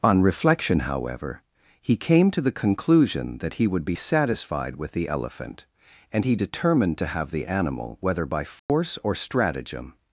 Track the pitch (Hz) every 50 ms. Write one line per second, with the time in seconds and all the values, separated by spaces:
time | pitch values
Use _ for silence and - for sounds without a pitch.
0 | - 113 98 95 92 95 87 - - 160 160 - - - 90 78 62 65 69 65
1 | 62 62 62 62 - 67 60 - _ _ _ _ _ _ _ _ _ - 120 -
2 | - - 165 165 180 196 185 175 135 135 - - - 104 98 - - - 165 165
3 | 143 101 - 67 62 64 62 64 - 80 - - 117 101 90 90 73 92 85 -
4 | - - 160 156 147 120 110 - - - 78 71 64 67 65 71 76 73 - 85
5 | 85 76 76 69 58 62 - - 62 - - - - _ _ _ _ _ - -
6 | _ _ - 110 104 131 120 101 101 - - - - 170 170 139 104 87 78 -
7 | 90 76 80 82 78 69 82 78 64 - 92 98 90 73 65 60 58 58 58 _
8 | - 92 90 85 82 67 - 76 71 - - - _ - 143 156 175 - - -
9 | - 104 95 - - - - 131 110 87 69 67 62 - 69 62 62 64 - _
10 | _ _